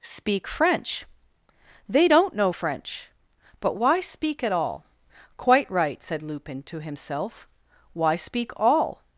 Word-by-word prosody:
Speak 210 - -3
French. 335 +4 +1 0.8
They 310 +6 +6
don't 340 +3 +6
know 200 -3 +3
French. 175 - -5 0.5
But - - -1
why 290 +9 +4
speak 310 -4 -4
at - - 0
all?" - - -2 0.5
"Quite 255 0 +5
right," 165 -6 -1
said 155 -2 -6
Lupin 145 -3 -9
to 160 +2 -10
himself. 150 +5 -7 0.5
"Why 160 -1 +2
speak 235 +6 -4
all?" 270 +9 +2
210 Hz, 130 wpm, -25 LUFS, -, 0.8 s, They